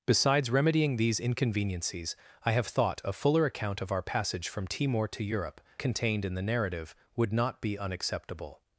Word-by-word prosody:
Besides 135 Hz, +2 st, +5 dB
remedying 150 Hz, +2 st, +4 dB
these 115 Hz, -1 st, +2 dB
inconveniencies 100 Hz, -, -1 dB, 0.3 s
I 115 Hz, -, +3 dB
have 120 Hz, -3 st, +2 dB
thought -, -, +1 dB
a 100 Hz, -, -2 dB
fuller 150 Hz, +9 st, +4 dB
account 105 Hz, -8 st, -3 dB
of 95 Hz, -, -5 dB
our 95 Hz, -1 st, +1 dB
passage 90 Hz, -2 st, -2 dB
from 100 Hz, -3 st, -6 dB
Timor 115 Hz, 0 st, 0 dB
to 110 Hz, -, -6 dB
Europe 105 Hz, -3 st, -4 dB, 0.2 s
contained 110 Hz, -4 st, 0 dB
in 95 Hz, -1 st, -3 dB
the 95 Hz, -, -3 dB
Narrative 95 Hz, -8 st, -2 dB, 0.2 s
would 115 Hz, -3 st, +1 dB
not 120 Hz, +2 st, 0 dB
be 105 Hz, -2 st, -3 dB
unacceptable. 95 Hz, -2 st, -5 dB
110 Hz, 170 wpm, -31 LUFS, 95-125 Hz, 0.3 s, Besides